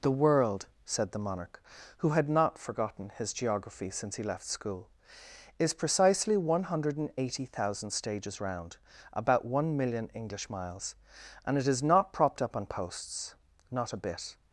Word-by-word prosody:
"The 135 -2 +3
world," 135 -10 +5 0.2
said - - -1
the 105 - -5
monarch, 95 -4 -7 0.4
who 165 - +3
had 155 -1 +4
not 155 +1 +4
forgotten 105 -2 -5
his 105 +2 -4
geography 105 -5 -3
since 100 +1 -5
he - - -5
left - - -5
school, 95 -4 -5 0.7
"is 165 0 +3
precisely 190 +6 +5
one 170 -1 +3
hundred 155 -4 -2
eighty 130 +1 -2
thousand 105 -4 -3
stages 100 -1 -3
round 90 -4 -6 0.4
(about - - +3
one 145 +5 +1
million 120 -4 -1
English 105 -2 -7
miles), 95 0 -6 0.5
and 135 +2 +2
it 135 - 0
is 135 -1 +3
not 190 +5 +6
propped 145 -4 +3
up 120 - -1
on 100 - -4
posts 90 -4 -6 0.4
not 120 -3 -2
a - - -4
bit! 95 - -6
120 Hz, 160 wpm, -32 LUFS, 100-150 Hz, 0.7 s, not